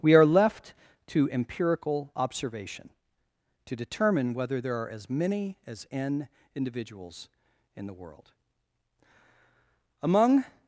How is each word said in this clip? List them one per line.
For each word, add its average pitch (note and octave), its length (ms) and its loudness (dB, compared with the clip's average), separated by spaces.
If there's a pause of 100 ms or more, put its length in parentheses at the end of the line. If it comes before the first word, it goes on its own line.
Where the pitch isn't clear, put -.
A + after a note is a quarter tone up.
We D#3 140 8
are D#3 100 10
left F#3+ 480 2 (340)
to C#3 220 0
empirical D3 840 -2
observation A#2 760 -6 (760)
to C3 100 -6
determine B2+ 580 0
whether B2+ 260 -4
there B2 200 -4
are A2+ 100 -8
as G#2 220 -14
many F#3+ 580 -4
as A2+ 240 -14
n C#3 380 -4 (260)
individuals A#2 760 -10 (460)
in G2+ 120 -12
the G2+ 60 -10
world. F2 380 -18 (1700)
Among A#3 440 4 (220)